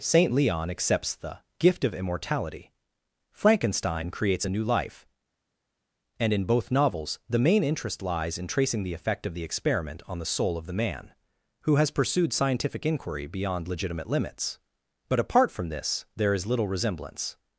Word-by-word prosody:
Saint 165 -3 +5
Leon 90 - +2
accepts 90 - +1
the - - -11 0.2
gift 180 -1 +5
of 130 - +2
immortality, 90 -2 -4 0.6
Frankenstein 100 - +2
creates 95 0 0
a - - -1
new 100 +4 -1
life, 120 +1 -1 1.1
and 110 -2 +2
in 100 -2 +1
both 115 +3 +1
novels 125 - +1
the 120 0 +2
main 185 - +5
interest 150 -6 -2
lies 85 -3 -2
in 90 - -6
tracing 130 -4 +1
the 90 -2 -4
effect 85 -1 -3
of - - -4
the 85 - -6
experiment 80 0 -2
on 90 -2 -7
the 80 - -2
soul 85 - +1
of 80 -1 -8
the 90 +3 -6
man, 115 -1 -3 0.5
who 155 - +3
has 150 0 +4
pursued 175 +1 +2
scientific 135 +3 0
inquiry 100 - -2
beyond 95 0 -4
legitimate 85 -2 -4
limits. - - -2 0.5
But - - +1
apart - - +5
from 85 -2 -6
this, 75 -2 -2
there 105 -2 +2
is 95 0 -2
little 115 -3 +1
resemblance. 95 -2 -3
100 Hz, 165 wpm, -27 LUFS, 85-130 Hz, 1.1 s, Saint